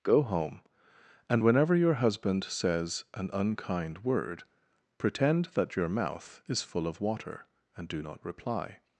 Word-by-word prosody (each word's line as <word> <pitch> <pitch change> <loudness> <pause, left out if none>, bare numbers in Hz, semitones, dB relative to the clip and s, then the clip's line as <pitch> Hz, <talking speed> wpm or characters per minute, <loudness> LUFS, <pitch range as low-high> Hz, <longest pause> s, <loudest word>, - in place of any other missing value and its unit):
Go 150 - +6
home, 85 - -3 0.7
and 120 -2 +4
whenever 140 +10 +7
your 170 -2 +5
husband 105 -6 +1
says 85 -1 -1
an 95 0 -5
unkind 95 -4 -2
word 125 -9 -1 0.6
pretend 155 +5 +3
that - - 0
your - - +1
mouth 60 0 -4
is - - 0
full 85 -1 -4
of 80 +2 -6
water 110 +1 -4 0.3
and 85 -1 -11
do 75 - -5
not 75 0 -12
reply. - - -6
100 Hz, 145 wpm, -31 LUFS, 85-125 Hz, 0.7 s, whenever